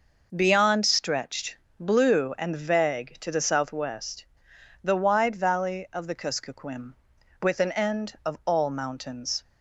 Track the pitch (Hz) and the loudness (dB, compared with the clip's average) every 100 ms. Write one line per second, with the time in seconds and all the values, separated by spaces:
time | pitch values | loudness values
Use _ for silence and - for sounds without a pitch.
0 | _ _ _ 175 185 196 214 214 208 - | _ _ _ 0 4 6 6 4 2 0
1 | - 143 123 - - - _ _ 175 220 | 0 -2 -2 -8 -10 -14 _ _ 2 4
2 | 262 180 131 - 170 156 151 170 160 127 | 6 4 2 -4 -4 -4 2 2 4 0
3 | 123 - - 156 147 147 147 151 147 110 | -8 -10 -4 -2 2 0 0 -4 -6 -6
4 | - - _ _ _ - - - - 190 | -12 -14 _ _ _ -20 -20 -8 0 2
5 | 196 208 233 208 185 180 185 185 185 180 | 4 4 2 0 0 2 -2 -6 -8 -8
6 | 170 165 151 - - - 143 127 123 - | -6 -6 -4 -6 -10 -12 -10 -10 -12 -18
7 | _ _ _ _ 185 185 180 214 208 214 | _ _ _ _ -2 0 0 0 -2 -2
8 | 214 - 156 151 - 165 143 139 131 131 | -6 -6 -8 -4 0 2 0 -2 -6 -8
9 | - 123 123 - _ _ | -10 -10 -8 -10 _ _